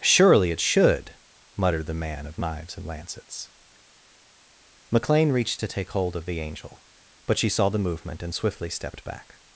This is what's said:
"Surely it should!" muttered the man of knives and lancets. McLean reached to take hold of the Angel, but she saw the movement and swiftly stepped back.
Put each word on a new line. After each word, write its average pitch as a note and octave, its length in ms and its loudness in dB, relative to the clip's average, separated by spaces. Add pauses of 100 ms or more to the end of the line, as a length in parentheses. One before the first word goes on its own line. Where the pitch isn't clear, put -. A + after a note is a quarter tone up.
"Surely C3+ 480 6
it E2 100 -2
should!" G#2+ 520 2 (440)
muttered E2+ 300 2
the D#2+ 80 -6
man D#2+ 320 -6
of D2+ 140 -10
knives D#2+ 360 -6
and E2+ 120 -10
lancets. - 640 -12 (1400)
McLean D3+ 420 2
reached B2 300 -2
to G#2+ 80 -4
take - 240 -6
hold F2+ 240 -2
of E2+ 100 -6
the F2 140 -4
Angel, - 420 -10 (460)
but A2+ 100 2
she A2 120 0
saw G2+ 200 2
the G#2 100 0
movement E2+ 440 -4
and E2+ 100 -6
swiftly E2+ 380 -4
stepped - 340 -10
back. - 360 -14 (160)